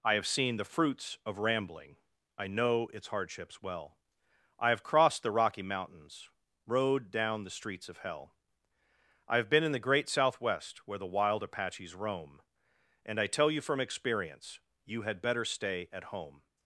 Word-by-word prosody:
I 110 - +6
have 105 - +1
seen 125 -4 +2
the 105 - -3
fruits 160 -5 0
of 105 -2 -5
rambling, 110 -3 -1 0.4
I 100 - -5
know 115 +3 +2
its - - -12
hardships - - -6
well; - - -9 0.6
I 120 - +4
have 115 -3 +3
crossed 155 -1 +6
the - - -1
Rocky 110 -3 +3
Mountains, 95 -6 -8 0.4
rode 130 -3 +2
down 110 0 0
the 95 - -12
streets 100 -5 -8
of - - -15
hell; - - -9 0.9
I 120 - +4
have 120 -3 +2
been 150 +8 +7
in 155 -2 +1
the 125 -1 -3
great 140 +2 +5
Southwest 130 -3 0
where 100 - -6
the 100 - -9
wild 105 +3 +2
Apaches 90 -2 -6
roam, 90 -8 -7 0.6
And 110 0 -4
I 105 - +4
tell 150 +7 +4
you 155 -1 -1
from 140 - -1
experience 130 - -3 0.3
you 115 +1 -6
had 105 -5 -4
better 120 -1 +1
stay 95 -5 -2
at - - -9
home. 70 0 -10
110 Hz, 175 wpm, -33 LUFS, 100-125 Hz, 0.9 s, been